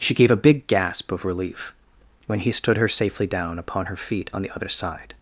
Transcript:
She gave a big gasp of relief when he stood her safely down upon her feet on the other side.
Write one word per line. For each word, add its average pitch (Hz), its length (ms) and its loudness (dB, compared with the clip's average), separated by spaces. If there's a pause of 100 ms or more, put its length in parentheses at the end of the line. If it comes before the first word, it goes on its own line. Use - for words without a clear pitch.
She - 140 0
gave 120 160 8
a 117 80 6
big 143 320 4
gasp 92 420 0
of 92 140 -6
relief 92 500 -6 (540)
when 107 120 0
he 113 120 0
stood - 240 2
her 110 120 2
safely 101 380 0
down 85 320 -4
upon 87 280 -6
her 95 100 -8
feet - 360 -6
on 98 100 -6
the 95 120 -6
other 95 140 -8
side. - 540 -8